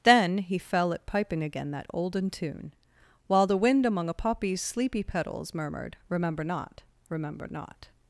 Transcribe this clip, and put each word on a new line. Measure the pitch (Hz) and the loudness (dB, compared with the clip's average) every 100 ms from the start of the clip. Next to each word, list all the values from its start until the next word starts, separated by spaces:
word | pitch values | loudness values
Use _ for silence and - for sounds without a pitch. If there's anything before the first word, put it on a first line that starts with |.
Then | 240 240 180 190 | 8 8 6 0
he | 180 185 | -2 -4
fell | - 180 175 | 0 0 0
at | 165 | -2
piping | - 202 208 160 | -2 -2 -2 -2
again | 151 135 143 | -4 -6 -6
that | 143 - | -8 -6
olden | 170 180 190 190 | -4 -2 -2 -4
tune, | - 160 - 151 _ _ _ _ _ _ | -4 -8 -8 -14 _ _ _ _ _ _
while | 190 196 | 4 6
the | 196 | 4
wind | 233 269 | 4 4
among | 247 190 170 | 4 2 -2
a | |
poppy's | 170 220 226 196 185 | -2 -2 -2 -2 -4
sleepy | - - 254 214 | -4 -2 -2 -2
petals | 196 180 - - 160 | -2 -4 -4 -6 -8
murmured | 165 147 - - - _ | -6 -6 -8 -10 -14 _
"Remember | 175 170 156 | -2 -2 -2
not. | 156 170 - - _ _ _ | -4 -4 -6 -16 _ _ _
Remember | 160 151 - - | -6 -6 -8 -10
not." | 151 - - - _ | -10 -12 -18 -20 _